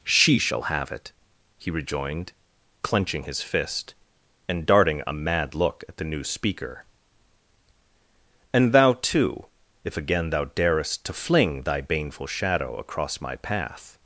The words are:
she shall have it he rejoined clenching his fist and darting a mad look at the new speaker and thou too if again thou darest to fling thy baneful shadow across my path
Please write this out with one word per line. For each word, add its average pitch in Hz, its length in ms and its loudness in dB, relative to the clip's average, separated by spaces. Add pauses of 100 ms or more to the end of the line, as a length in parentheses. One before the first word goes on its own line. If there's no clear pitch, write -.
she - 360 4
shall - 240 0
have 73 280 -2
it - 200 -10 (480)
he - 100 -6
rejoined 76 640 -4 (480)
clenching 87 440 -2
his - 180 -6
fist - 500 -4 (540)
and 85 180 -4
darting 82 400 6
a 69 80 -4
mad 78 400 -2
look 82 340 0
at - 100 -18
the - 60 -6
new 78 200 -4
speaker - 600 -4 (1700)
and 123 220 6
thou 135 200 8
too 120 520 0 (380)
if - 140 -6
again 82 340 0
thou 76 140 0
darest 80 600 0
to - 80 -6
fling 95 480 2
thy 71 200 -2
baneful 73 440 -4
shadow 69 520 -2
across - 440 -6
my 64 140 -6
path - 600 -8 (100)